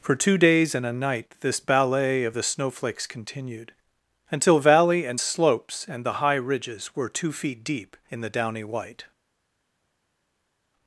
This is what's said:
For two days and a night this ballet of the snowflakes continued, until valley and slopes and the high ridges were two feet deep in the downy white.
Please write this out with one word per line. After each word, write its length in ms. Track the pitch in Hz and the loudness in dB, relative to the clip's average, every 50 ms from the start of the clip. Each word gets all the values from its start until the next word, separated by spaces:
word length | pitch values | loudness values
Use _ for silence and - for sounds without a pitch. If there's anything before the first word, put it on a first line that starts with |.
For 140 | - - 139 | 0 0 0
two 240 | 135 - 202 196 180 | 2 4 2 4 6
days 340 | 175 165 165 165 160 156 - | 6 6 6 6 2 2 0
and 100 | 127 123 | -4 -4
a 80 | 120 | -4
night 440 | 117 123 135 139 131 113 - _ - _ | -4 -4 -2 -2 -4 -4 -6 _ -18 _
this 180 | - 135 127 - | -4 -4 -4 -2
ballet 640 | _ - 135 135 135 127 131 135 139 131 131 131 123 | _ 2 4 4 4 4 2 0 0 0 0 0 -2
of 100 | 113 | -2
the 100 | 117 120 | -4 -4
snowflakes 640 | 104 - - - 139 131 - - - 120 - - - | -4 -4 -4 -4 -4 -6 -4 -6 -6 -6 -6 -8 -12
continued, 680 | - - 123 107 - - 143 131 127 117 110 113 - _ _ _ _ _ _ _ _ _ _ _ _ | -12 -12 -14 -14 -12 -12 -10 -10 -10 -12 -12 -14 -18 _ _ _ _ _ _ _ _ _ _ _ _
until 260 | 165 143 - 190 165 156 | -6 0 4 6 6 8
valley 460 | 135 151 151 160 175 175 175 175 160 | 8 8 8 8 6 4 2 0 -2
and 160 | 123 123 | -4 -6
slopes 680 | 123 - - - - 165 156 120 117 _ - - - - | -6 -6 -6 -2 2 4 4 4 2 _ -12 -14 -14 -12
and 180 | - 147 120 120 | -12 -12 -6 -6
the 80 | 123 104 | -6 -4
high 220 | - 147 143 143 | 0 0 0 0
ridges 560 | 139 123 131 139 127 - 123 117 98 - - _ | 0 -2 -4 -4 -4 -4 -10 -12 -12 -14 -10 _
were 160 | 151 127 107 | -6 -6 -6
two 220 | - - 175 160 | -6 -6 -6 -6
feet 320 | 143 - - 147 127 113 113 | -6 -4 -6 -8 -8 -8 -8
deep 320 | 151 151 117 92 _ - _ _ | -6 -6 -6 -8 _ -20 _ _
in 120 | _ 135 117 | _ -10 -10
the 100 | 113 107 | -10 -6
downy 320 | 104 120 113 113 110 113 | -4 -4 -4 -4 -4 -8
white. 440 | 107 104 113 113 95 107 120 - - _ _ _ _ _ _ _ _ _ _ _ _ _ _ _ _ _ _ _ _ _ _ _ _ _ _ _ _ _ _ _ _ _ _ _ _ | -10 -8 -8 -8 -8 -8 -16 -20 -20 _ _ _ _ _ _ _ _ _ _ _ _ _ _ _ _ _ _ _ _ _ _ _ _ _ _ _ _ _ _ _ _ _ _ _ _